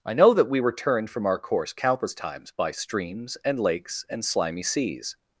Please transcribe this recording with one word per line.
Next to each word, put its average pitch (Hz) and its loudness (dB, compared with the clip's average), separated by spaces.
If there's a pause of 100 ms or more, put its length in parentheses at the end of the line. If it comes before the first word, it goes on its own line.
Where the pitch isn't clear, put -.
I 110 -6
know 185 8
that 147 4
we 135 2
were 123 4
turned 117 0
from 104 -2
our 92 2
course 85 -2
countless 127 0
times 73 -10
by 82 -2
streams 101 -8
and 139 0
lakes 87 -2
and 113 -8
slimy 87 -2
seas. 92 -4 (240)